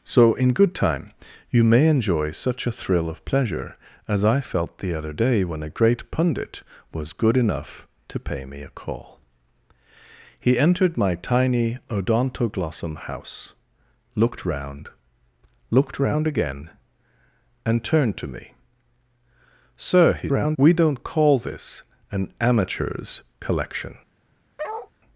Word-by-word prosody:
So, 120 Hz, -3 st, +6 dB
in 125 Hz, +1 st, +2 dB
good 200 Hz, +2 st, +4 dB
time, 75 Hz, -, -1 dB, 0.4 s
you 120 Hz, -1 st, +5 dB
may 115 Hz, +7 st, +6 dB
enjoy 95 Hz, -, +2 dB
such 125 Hz, +10 st, -3 dB
a 120 Hz, -, 0 dB
thrill 90 Hz, -6 st, -1 dB
of 80 Hz, -, -11 dB
pleasure 135 Hz, -7 st, -2 dB, 0.3 s
as 105 Hz, -1 st, +1 dB
I 115 Hz, +6 st, +4 dB
felt 85 Hz, -10 st, -4 dB
the 90 Hz, -3 st, -3 dB
other 80 Hz, -1 st, -6 dB
day 115 Hz, -, +2 dB
when 80 Hz, -4 st, -5 dB
a 75 Hz, -, -6 dB
great 115 Hz, +7 st, +1 dB
pundit 165 Hz, 0 st, -2 dB, 0.3 s
was 80 Hz, +1 st, -6 dB
good 115 Hz, +2 st, +2 dB
enough 115 Hz, -5 st, -2 dB, 0.2 s
to -, -, -6 dB
pay 65 Hz, -1 st, -7 dB
me 70 Hz, +2 st, -12 dB
a 65 Hz, -, -13 dB
call. -, -, -11 dB, 1.2 s
He 125 Hz, 0 st, +3 dB
entered 175 Hz, +4 st, +3 dB
my 95 Hz, -5 st, +2 dB
tiny 120 Hz, +4 st, +1 dB
Odontoglossum 100 Hz, -7 st, -2 dB
house, -, -, -10 dB, 0.6 s
looked 115 Hz, +2 st, 0 dB
round, 70 Hz, -3 st, -6 dB, 0.8 s
looked 130 Hz, +4 st, +2 dB
round 150 Hz, +3 st, +1 dB
again, 75 Hz, -, -3 dB, 0.9 s
and 115 Hz, 0 st, 0 dB
turned 120 Hz, -2 st, +2 dB
to -, -, -6 dB
me. 65 Hz, -, -13 dB, 1.2 s
"Sir," 180 Hz, -2 st, +5 dB
he -, -, -6 dB
round, 150 Hz, +2 st, +1 dB
"we 150 Hz, +6 st, +7 dB
don't 155 Hz, -6 st, +2 dB
call 150 Hz, -3 st, +3 dB
this -, -, -7 dB, 0.3 s
an 95 Hz, -2 st, -3 dB
amateur's 115 Hz, -5 st, 0 dB, 0.2 s
collection!" -, -, -4 dB
115 Hz, 130 wpm, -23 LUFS, 85-130 Hz, 1.2 s, we